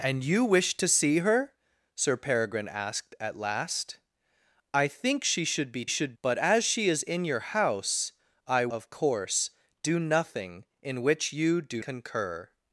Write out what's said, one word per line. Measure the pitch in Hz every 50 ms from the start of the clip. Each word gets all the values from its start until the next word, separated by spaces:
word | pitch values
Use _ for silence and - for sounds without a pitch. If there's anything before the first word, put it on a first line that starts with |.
| -
"And | 135 135 131 127
you | 143 180 220 254
wish | 226 190 180 185 - -
to | - 190
see | 170 - - - 147 147 170
her?" | 170 208 220 247 277 277 _ _ _ _ _ _ _ _ _
Sir | - - 147 127
Peregrine | 120 - 143 127 113 113 104 110 107 104
asked | 87 85 104 101 104 113 - - _ - _
at | 110 107 -
last. | 104 104 101 107 113 156 180 - - - - - _ _ _ _ _ _ _ _ _ _ _ _ _ _ _ -
"I | 143 143
think | 143 - - - 254 285 254 -
she | - - 185 165
should | - - - 147 127
be | 117 123 120
should; | - - - 160 135 117 _
but | - 127 123
as | - 151 175 214 233 226
she | - - 233 214 185
is | 160 147
in | - - 165 175 180
your | 160 135 113
house, | - - - 214 202 151 107 98 - - - - - - _ _ _ _ _ _ _
I | - 131 123 123 120
of | 120 113 - _
course, | - - 160 147 123 104 95 - - - - - _ _ _ _ _ _
do | - 151 165 170
nothing | 165 156 151 160 165 - - 117 98 90 87 90 - _ _ _
in | _ 139 131 123
which | 120 139 156 156 - -
you | 143 147 160 165 170 175
do | 151 - 120 113
concur." | 107 - 131 123 - - - 117 101 90 85 82 92 _ _ _ _ _